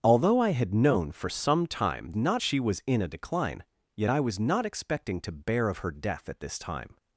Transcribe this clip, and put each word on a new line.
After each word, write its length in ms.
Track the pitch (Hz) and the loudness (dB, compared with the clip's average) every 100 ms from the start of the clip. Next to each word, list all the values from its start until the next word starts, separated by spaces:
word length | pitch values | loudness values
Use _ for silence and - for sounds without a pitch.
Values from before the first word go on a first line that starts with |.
Although 360 | 113 120 170 247 | 6 6 6 4
I 100 | 226 | 2
had 220 | 127 104 | 2 2
known 380 | 104 143 110 76 | 4 4 4 0
for 180 | - 90 | -6 -6
some 380 | - - 156 170 | -2 2 2 2
time 440 | - 98 64 - | 0 -2 -2 -4
not 260 | 107 139 233 | 0 0 0
she 180 | - 139 | 0 0
was 240 | 117 95 - | 0 -2 0
in 160 | 123 | 0
a 60 | 87 | -2
decline, 560 | 80 - 175 117 - - _ _ - | -6 -6 -4 -4 -6 -14 _ _ -2
yet 160 | 107 | 0
I 120 | 143 | 2
was 180 | 127 95 | 0 0
not 260 | 113 208 | 0 0
expecting 560 | 214 - - 151 - 90 | -2 -8 -6 -6 -4 -6
to 100 | - | -6
bear 380 | 76 90 120 110 | -8 -2 0 0
of 100 | 92 | 0
her 120 | 90 | -6
death 380 | 73 101 80 - | -4 -6 -6 -8
at 100 | 65 | -8
this 200 | 71 - | -8 -8
time. 380 | - 73 - - _ | -8 -8 -8 -20 _